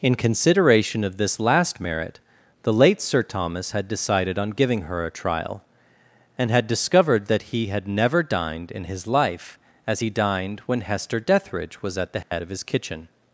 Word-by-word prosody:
In 125 -1 +4
consideration 115 - +4
of 95 -2 -4
this 105 0 -1
last 165 +10 +3
merit, 80 -3 -6 0.4
the 115 - +1
late 140 - +7
Sir 135 - +1
Thomas 90 -4 -5
had 100 -2 -4
decided 95 -3 -1
on 100 +1 -2
giving 120 -3 +1
her 85 +1 -5
a 80 - -6
trial, - - -5 0.7
and 125 -3 0
had 120 -1 +3
discovered 130 - +4
that 110 -1 +1
he 115 +1 -3
had 100 0 -5
never 120 +12 +2
dined 85 - -4
in 95 - -9
his 95 +3 -9
life 120 - 0 0.3
as - - -1
he 115 -1 -2
dined 100 -1 -1
when 125 -1 -1
Hester 105 +3 -4
Dethridge 195 - -1
was 100 -2 -6
at 90 -2 -4
the - - -3
head 85 -1 -6
of 85 - -10
his 95 -1 -7
kitchen. 80 0 -5
105 Hz, 185 wpm, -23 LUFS, 95-120 Hz, 0.7 s, late